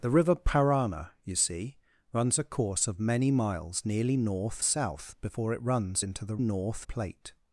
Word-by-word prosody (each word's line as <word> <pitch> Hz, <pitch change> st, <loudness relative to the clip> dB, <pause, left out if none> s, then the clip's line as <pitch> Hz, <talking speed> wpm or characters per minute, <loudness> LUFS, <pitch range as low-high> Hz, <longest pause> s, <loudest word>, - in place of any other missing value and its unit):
"The 120 Hz, -, -1 dB
river 170 Hz, +6 st, +6 dB
Parana, 135 Hz, -, +2 dB
you 95 Hz, -, -8 dB
see, 90 Hz, +9 st, +1 dB, 0.3 s
runs 120 Hz, +4 st, +3 dB
a -, -, 0 dB
course 115 Hz, -, 0 dB
of 105 Hz, -5 st, -5 dB
many 120 Hz, +4 st, +2 dB
miles 100 Hz, -10 st, 0 dB
nearly 115 Hz, +5 st, +1 dB
north 110 Hz, -2 st, -2 dB
south -, -, 0 dB
before 115 Hz, -1 st, -3 dB
it 120 Hz, -, -6 dB
runs 110 Hz, -6 st, +1 dB
into 100 Hz, +1 st, -6 dB
the 110 Hz, +1 st, -6 dB
north 110 Hz, -2 st, -2 dB
Plate. -, -, -9 dB
110 Hz, 165 wpm, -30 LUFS, 95-130 Hz, 0.3 s, river